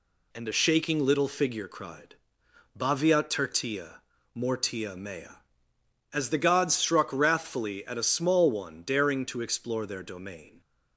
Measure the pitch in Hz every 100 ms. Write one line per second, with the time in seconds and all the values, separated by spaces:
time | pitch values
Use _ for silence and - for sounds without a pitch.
0 | _ _ _ 117 113 - - 160 160 156
1 | 135 143 139 - 139 113 95 - 95 78
2 | - - _ _ _ _ _ 104 127 135
3 | 160 151 151 - 139 - 123 101 82 -
4 | _ _ _ 117 123 123 - 117 104 92
5 | 101 90 73 - _ _ _ _ _ _
6 | _ 147 123 156 170 180 180 - - 165
7 | 147 135 151 160 - 131 107 98 101 120
8 | 110 - 170 185 165 107 87 80 87 139
9 | 147 135 123 123 117 - 120 113 101 95
10 | 90 90 95 82 76 - _ _ _